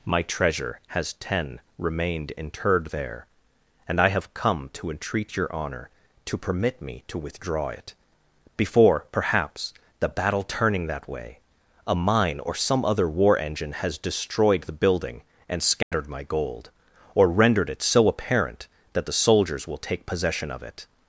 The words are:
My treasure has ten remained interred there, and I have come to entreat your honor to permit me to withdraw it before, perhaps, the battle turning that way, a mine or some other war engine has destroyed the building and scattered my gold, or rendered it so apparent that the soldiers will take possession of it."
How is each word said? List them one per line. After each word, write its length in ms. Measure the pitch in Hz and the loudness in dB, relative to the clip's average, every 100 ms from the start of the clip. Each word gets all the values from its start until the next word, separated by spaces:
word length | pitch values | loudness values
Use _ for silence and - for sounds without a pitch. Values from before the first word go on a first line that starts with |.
My 180 | - 85 | 0 -2
treasure 560 | 87 - 90 78 64 - _ | -2 0 0 0 -8 -10 _
has 260 | 90 78 | -6 -6
ten 460 | - - 95 73 62 _ - | -10 -4 -4 -4 -10 _ -6
remained 560 | 82 82 87 82 73 | -4 -2 -2 -4 -8
interred 540 | - 80 - 104 90 78 | -10 -12 -4 2 2 0
there, 380 | 76 65 58 - _ _ _ _ _ - | -6 -8 -10 -16 _ _ _ _ _ -4
and 140 | 90 | 2
I 80 | 95 | 2
have 240 | 95 - | 2 -4
come 380 | - 117 85 67 | -2 0 0 -6
to 180 | - 87 | -8 -8
entreat 460 | 78 - 113 104 - | -8 -4 -4 -4 -4
your 160 | 87 | -4
honor 380 | 82 73 64 64 _ _ _ | -4 -6 -8 -16 _ _ _
to 140 | - 104 | -8 -6
permit 420 | - 92 117 - | -2 0 -2 -4
me 240 | 69 60 - | -12 -12 -10
to 100 | 87 | -8
withdraw 500 | 73 - - 78 69 | -8 -10 -4 -4 -4
it 280 | 57 - _ _ _ _ _ _ - | -8 -16 _ _ _ _ _ _ -4
before, 520 | 107 120 110 76 - | 2 8 8 6 -2
perhaps, 600 | 107 - 107 76 - - - _ _ | -4 0 0 -2 -8 -12 -14 _ _
the 80 | - | -4
battle 340 | - 95 101 | 0 0 -2
turning 440 | 95 - 110 98 80 | -4 0 0 0 -2
that 200 | 71 - | -6 -8
way, 340 | 65 58 - _ _ _ _ - | -12 -12 -18 _ _ _ _ -4
a 80 | |
mine 460 | 92 90 110 92 71 | 0 2 2 0 -2
or 140 | 67 | -6
some 320 | - - 131 101 | -4 0 0 2
other 240 | 104 87 | 2 0
war 280 | 80 101 98 | 4 6 4
engine 360 | 76 76 76 | 0 -6 -8
has 240 | 71 92 78 | -4 -6 -4
destroyed 640 | 92 - - - 107 92 | -6 -6 -6 2 4 4
the 100 | - | -2
building 500 | 80 98 92 76 57 _ _ - | 0 2 2 -2 -10 _ _ -8
and 120 | 87 | -2
scattered 460 | - - - 80 71 | -2 0 -2 -4 -6
my 160 | 69 | -12
gold, 460 | 69 78 71 58 - _ _ _ - | -4 -2 -2 -6 -16 _ _ _ -2
or 140 | 107 92 | 6 6
rendered 400 | 90 110 104 73 | 8 6 6 0
it 140 | - | -2
so 260 | - 123 107 | 2 6 6
apparent 600 | - - 123 69 57 - _ _ | 2 -2 0 -2 -6 -20 _ _
that 100 | - | -4
the 80 | 78 | -2
soldiers 560 | - - 107 95 71 - | 0 6 6 4 -2 -6
will 100 | 73 | -10
take 280 | - 90 - | -6 -6 -4
possession 440 | 87 85 - 76 | -2 -2 -2 -6
of 140 | 64 | -8
it." 220 | 58 - - _ | -12 -16 -20 _